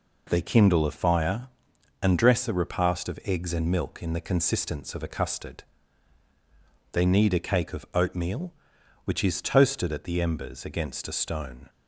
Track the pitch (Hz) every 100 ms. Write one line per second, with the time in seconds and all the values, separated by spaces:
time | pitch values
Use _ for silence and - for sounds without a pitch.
0 | _ _ - 87 - 120 101 85 76 -
1 | 87 85 80 107 127 _ _ _ _ _
2 | 95 87 120 117 - 90 85 - 87 90
3 | - 82 - 90 87 82 82 90 71 -
4 | 82 82 - 92 - - - 76 69 80
5 | 78 - 90 - 65 - - _ _ _
6 | _ _ _ _ _ _ _ _ _ 87
7 | 90 95 107 87 - 92 85 78 - 92
8 | 90 90 85 110 175 _ _ _ _ _
9 | - - 98 - - 135 139 - 85 76
10 | - 87 85 76 67 64 - 80 76 -
11 | - - - 80 67 62 64 _